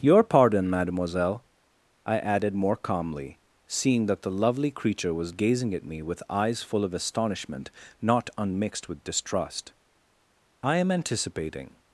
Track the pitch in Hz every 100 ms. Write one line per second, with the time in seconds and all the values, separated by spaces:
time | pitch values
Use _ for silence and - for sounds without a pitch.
0 | 139 196 226 143 123 104 92 90 90 90
1 | 87 90 87 104 _ _ _ _ _ _
2 | - 110 104 101 104 98 95 104 - 92
3 | 82 73 67 - _ _ _ - 135 120
4 | 104 98 101 95 113 127 147 - 110 101
5 | 90 82 85 87 104 123 120 92 - 78
6 | 78 87 - 101 107 117 - 107 98 87
7 | - - 113 92 - 69 - - - _
8 | 110 120 - - 101 92 104 - - 78
9 | - - - 98 80 - - _ _ _
10 | _ _ _ _ _ _ 127 170 180 180
11 | - 113 - 87 80 69 65 - _